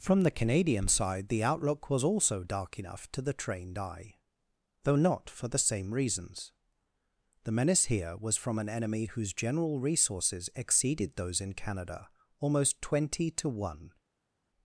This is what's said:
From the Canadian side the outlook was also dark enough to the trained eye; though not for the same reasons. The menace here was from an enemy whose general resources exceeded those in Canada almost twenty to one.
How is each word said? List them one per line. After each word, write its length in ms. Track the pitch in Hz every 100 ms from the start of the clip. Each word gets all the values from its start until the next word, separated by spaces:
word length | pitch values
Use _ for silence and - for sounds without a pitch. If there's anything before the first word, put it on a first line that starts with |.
From 200 | - 190
the 160 | 170 -
Canadian 500 | 113 143 175 104 95
side 420 | - 95 95 101
the 160 | 113
outlook 460 | 113 160 147 147 -
was 160 | 139
also 400 | 143 208 - 101
dark 360 | 90 98 92 -
enough 320 | 92 95 -
to 100 | -
the 100 | 131
trained 460 | - - 95 90 92
eye; 400 | 95 85 95 - _ _ _ _ _ _
though 120 | 139
not 360 | 143 175 143 -
for 180 | - 120
the 160 | -
same 260 | - 107 95
reasons. 640 | 120 131 95 87 - - _ _ _ _ _ _ _ _ _
The 60 | -
menace 340 | 113 143 185
here 300 | - 110 82
was 220 | 87 110 -
from 220 | 127 110
an 100 | 104
enemy 360 | 113 110 110
whose 280 | 113 - 101
general 460 | - 117 151 165 143
resources 720 | 135 165 - 95 - 92 90
exceeded 600 | - - - 127 - 90
those 260 | - 90 90
in 120 | 98
Canada 580 | - - 95 87 87 - _ _ _
almost 440 | 147 147 139 -
twenty 480 | - 147 151 - 165 -
to 80 | 156
one. 460 | 110 98 78 78 _ _ _ _ _ _ _